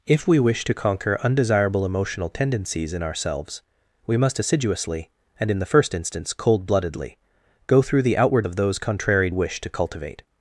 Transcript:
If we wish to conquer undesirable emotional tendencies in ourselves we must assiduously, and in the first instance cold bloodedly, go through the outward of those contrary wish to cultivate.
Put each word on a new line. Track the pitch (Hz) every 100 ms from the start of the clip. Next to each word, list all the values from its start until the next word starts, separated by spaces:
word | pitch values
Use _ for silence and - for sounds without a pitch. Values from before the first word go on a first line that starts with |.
| -
If | 151 -
we | 160
wish | 117 113
to | -
conquer | - - 95 - 101
undesirable | 123 135 113 104 101 98
emotional | 95 95 95 - 85
tendencies | - 139 120 92 82 80
in | 87
ourselves | 82 78 - 73 76 - _ _ _ _ -
we | 117
must | 131 -
assiduously, | - 156 117 95 - 82 80 _ _ _
and | 107
in | 98
the |
first | 90 147 -
instance | 87 82 87 82
cold | - - 110
bloodedly, | 95 98 87 78 64 _ _ _ _ _ -
go | 131
through | 135 139
the | 127 107
outward | 127 127
of | 98 90
those | 101 95
contrary | - 104 - 98 92
wish | 90 85 -
to | 87
cultivate. | - 87 85 76 - _ _